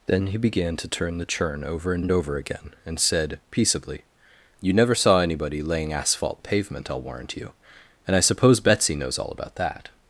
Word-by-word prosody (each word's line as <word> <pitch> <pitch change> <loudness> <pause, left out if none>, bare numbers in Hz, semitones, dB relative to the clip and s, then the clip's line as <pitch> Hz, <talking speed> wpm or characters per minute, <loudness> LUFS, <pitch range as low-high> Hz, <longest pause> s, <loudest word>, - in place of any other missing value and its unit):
Then 95 +1 +1
he 100 +3 -4
began 100 -8 -1
to - - -7
turn 85 0 -4
the 85 - -6
churn 75 -2 -3
over 85 +4 -4
and 90 0 -3
and 90 +1 -2
over 85 -6 0
again 70 - -9
and 80 -1 -8
said, - - +2
peaceably: - - 0 0.6
"You 95 - +1
never 115 +4 +4
saw 95 -5 +6
anybody 75 -3 -2
laying 80 -1 -3
asphalt 75 - -1
pavement, 100 0 -4
I'll 65 - -6
warrant 60 -1 -11
you! - - -12 0.6
And 95 - +2
I 90 - +4
suppose 125 +5 +6
Betsy 105 -8 +4
knows 65 -3 -3
all - - -7
about - - -11
that." - - -6
85 Hz, 195 wpm, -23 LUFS, 75-95 Hz, 0.6 s, saw